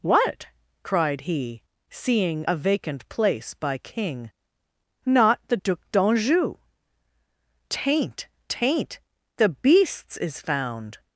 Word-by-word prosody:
"What!" - - +2 0.4
cried 155 -7 0
he, 130 -10 -4 0.3
seeing 180 -11 -1
a 175 - +1
vacant 155 -5 -2
place 215 -3 -1
by 140 -3 -3
king, 135 - -6 0.7
"not 245 -3 +5
the 240 - +2
Duc 185 -5 -2
d'Anjou?" 225 - +3 1.1
"Taint! 290 +2 -1 0.2
Taint! 305 - -1 0.4
the 215 -3 +5
beasts 305 - +3
is 155 -3 -5
found." 120 -7 -4
190 Hz, 100 wpm, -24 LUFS, 140-240 Hz, 1.1 s, not